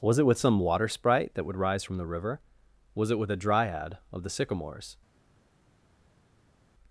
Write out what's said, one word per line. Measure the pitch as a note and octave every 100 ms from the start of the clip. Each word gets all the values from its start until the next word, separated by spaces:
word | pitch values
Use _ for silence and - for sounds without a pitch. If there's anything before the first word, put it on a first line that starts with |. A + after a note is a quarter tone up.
Was | G#2+ B2
it |
with | C#3 A#2
some | C3+ G#2
water | F2 F2 A2
sprite | - A#2+ B2+ -
that | -
would | F2 F#2
rise | F#2+ G2
from | - F#2
the | E2
river? | E2+ G2+ D3 _ _ _ _ _ -
Was | G#2+
it | A2
with | G#2
a | G2
dryad | G2+ G#2+ A2+ D#2+ D#2 - _
of | -
the | E2+
sycamores? | - C#3 F#2 D2+ - - - _ _ _ _ _ _ _ _ _ _ _ _ _ _ _ _ _ _ _